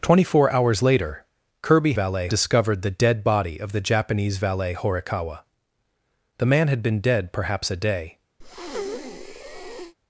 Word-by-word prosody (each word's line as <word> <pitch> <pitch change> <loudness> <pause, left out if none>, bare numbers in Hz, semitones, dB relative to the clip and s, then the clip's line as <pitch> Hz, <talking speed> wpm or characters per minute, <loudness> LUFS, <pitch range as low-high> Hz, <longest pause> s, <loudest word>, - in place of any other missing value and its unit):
Twenty 175 +2 +6
four 145 -5 +4
hours 120 -5 +2
later 130 - +1 0.4
Kirby 155 -1 +4
valet 95 -4 -2
discovered 110 0 +1
the 100 - -2
dead 110 +2 +1
body 100 -8 0
of 105 -1 -10
the 105 - -2
Japanese 105 -1 -1
valet 95 -3 -3
Horikawa. 90 -4 -5 1.0
The - - -1
man 145 +5 +4
had 135 -5 -1
been 110 -2 -1
dead 100 -6 0
perhaps 95 -2 -3
a 95 - -4
day. 90 -4 -4
105 Hz, 135 wpm, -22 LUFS, 95-120 Hz, 1.0 s, Twenty